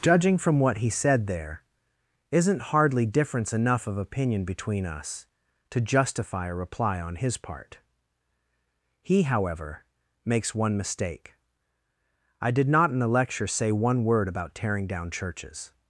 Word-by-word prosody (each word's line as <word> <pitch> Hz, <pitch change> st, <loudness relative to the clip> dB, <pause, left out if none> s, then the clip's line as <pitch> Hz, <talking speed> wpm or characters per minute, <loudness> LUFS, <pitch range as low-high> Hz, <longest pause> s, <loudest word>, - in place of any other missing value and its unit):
Judging 180 Hz, +3 st, +6 dB
from 160 Hz, -4 st, +3 dB
what 130 Hz, -5 st, +3 dB
he 120 Hz, +1 st, 0 dB
said 125 Hz, 0 st, +3 dB
there 80 Hz, -4 st, -7 dB, 0.7 s
isn't 175 Hz, +5 st, +3 dB
hardly 150 Hz, -6 st, +4 dB
difference 120 Hz, -2 st, 0 dB
enough 115 Hz, 0 st, +2 dB
of 100 Hz, -1 st, -5 dB
opinion 110 Hz, -1 st, -2 dB
between 95 Hz, +2 st, -4 dB
us 80 Hz, -5 st, -8 dB, 0.4 s
to 125 Hz, -, 0 dB
justify 115 Hz, -6 st, 0 dB
a 90 Hz, -, -6 dB
reply 90 Hz, +2 st, -3 dB
on 85 Hz, +1 st, -8 dB
his 120 Hz, +6 st, -2 dB
part. -, -, -14 dB, 1.2 s
He, 190 Hz, +2 st, +3 dB
however, 90 Hz, -, -3 dB, 0.4 s
makes 115 Hz, -1 st, -1 dB
one 110 Hz, -1 st, 0 dB
mistake. 100 Hz, -2 st, -5 dB, 1.1 s
I 115 Hz, -, +2 dB
did 135 Hz, +2 st, +2 dB
not 155 Hz, +3 st, +6 dB
in 130 Hz, -, -2 dB
the 120 Hz, -2 st, +1 dB
lecture 125 Hz, -3 st, +1 dB
say 110 Hz, +2 st, 0 dB
one 120 Hz, +3 st, +2 dB
word 110 Hz, -3 st, +3 dB
about 90 Hz, -2 st, -7 dB
tearing 105 Hz, -3 st, -3 dB
down 90 Hz, -3 st, -6 dB
churches. 90 Hz, 0 st, -9 dB
110 Hz, 145 wpm, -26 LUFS, 95-130 Hz, 1.2 s, Judging